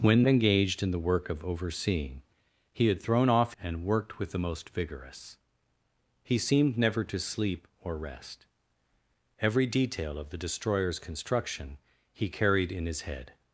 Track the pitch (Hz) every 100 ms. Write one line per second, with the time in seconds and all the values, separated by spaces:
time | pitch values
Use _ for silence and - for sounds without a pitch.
0 | 107 113 123 131 110 98 98 - 98 90
1 | 82 90 - 78 90 85 90 - - 87
2 | 67 65 _ _ _ _ _ - 113 92
3 | - 117 127 117 117 - 87 82 90 110
4 | 104 - 95 92 87 82 - - 82 67
5 | 65 - - - _ _ _ _ _ _
6 | _ _ - 120 - 143 147 117 113 113
7 | 101 95 - - 107 87 _ _ 90 80
8 | 76 64 - - _ _ _ _ _ _
9 | _ _ _ _ 107 117 127 131 131 -
10 | 78 73 73 80 85 - 110 101 92 82
11 | - 80 - 120 - - 69 69 _ _
12 | _ - 101 - 104 98 87 90 82 80
13 | - 67 67 _ _